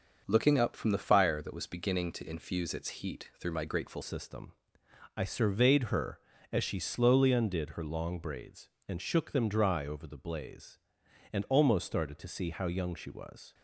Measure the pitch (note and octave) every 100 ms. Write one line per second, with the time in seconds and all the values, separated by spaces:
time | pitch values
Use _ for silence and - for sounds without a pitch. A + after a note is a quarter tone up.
0 | _ _ - G#2+ - C#3+ A#2 - A2 G2+
1 | - G2+ F#2 D2+ D2+ - - F#2 F#2+ F#2
2 | F2 - - D#2+ - F2+ E2+ D2 - -
3 | G2 C#2 - _ F2 E2 D2+ E2+ D#2 D2+
4 | - D#2 - A1+ G#1 _ _ _ _ -
5 | - - G#2+ - G#2+ G2+ B2+ C#3+ A#2 E2
6 | A1+ - _ _ _ A2+ - F#2+ - -
7 | A#2+ C3 C3+ B2 A2 F2 D2 - D#2 D#2+
8 | E2+ F2 D#2+ C2+ G#1 - - _ - F2+
9 | - E3 - C3 A2+ G#2+ G2+ E2+ C#2+ D2
10 | D#2 D2 E2 D#2+ B1 G1+ - - _ _
11 | _ - - G2+ - C3+ D3 F#2+ - F#2
12 | D2+ C#2+ E2+ - F2 - F2+ F2+ F2+ E2+
13 | - - G1+ G1+ - _